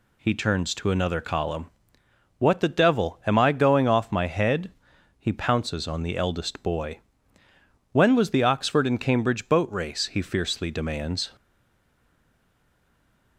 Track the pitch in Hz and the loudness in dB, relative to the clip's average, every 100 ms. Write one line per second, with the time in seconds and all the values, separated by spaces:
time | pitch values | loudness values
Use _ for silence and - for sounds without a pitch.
0 | _ _ 113 104 110 95 85 - 101 92 | _ _ -4 -2 0 0 -2 -4 -2 0
1 | 90 85 - 82 76 80 85 _ _ _ | 0 -2 -4 -4 -4 -6 -10 _ _ _
2 | _ _ _ _ 131 185 170 - 165 135 | _ _ _ _ 0 2 -2 4 2 4
3 | 85 - - 107 131 143 139 139 127 113 | -2 -2 0 4 2 4 4 4 4 2
4 | 110 98 87 87 107 156 185 _ _ _ | 2 -2 -2 0 0 0 -6 _ _ _
5 | _ _ 113 98 - 120 - 82 80 80 | _ _ -6 -4 0 0 -2 -8 -6 -6
6 | 85 87 90 82 - - 92 82 76 - | -4 -2 -2 -4 -8 -6 -4 -4 -6 -12
7 | _ _ _ _ _ _ _ _ _ 127 | _ _ _ _ _ _ _ _ _ 4
8 | 208 254 196 135 120 135 - 151 131 120 | 4 4 2 2 2 0 0 0 0 -2
9 | - 123 117 117 - 160 170 98 76 76 | 0 2 0 -2 0 0 0 -6 -6 -6
10 | - 101 90 - - - 85 80 78 76 | -4 -4 -2 -4 -2 -4 -6 -4 -6 -4
11 | 76 92 - _ _ _ _ _ _ _ | -4 -6 -8 _ _ _ _ _ _ _
12 | _ _ _ _ _ _ _ _ _ _ | _ _ _ _ _ _ _ _ _ _
13 | _ _ _ | _ _ _